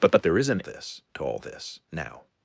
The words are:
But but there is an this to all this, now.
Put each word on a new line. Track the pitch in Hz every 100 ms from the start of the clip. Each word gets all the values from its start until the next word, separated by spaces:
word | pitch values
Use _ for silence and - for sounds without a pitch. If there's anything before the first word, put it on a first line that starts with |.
But | -
but | -
there | - 104
is | 139
an | 101
this | - - - - _ -
to |
all | 67 55
this, | - - - - _
now. | 80 60 57 _ _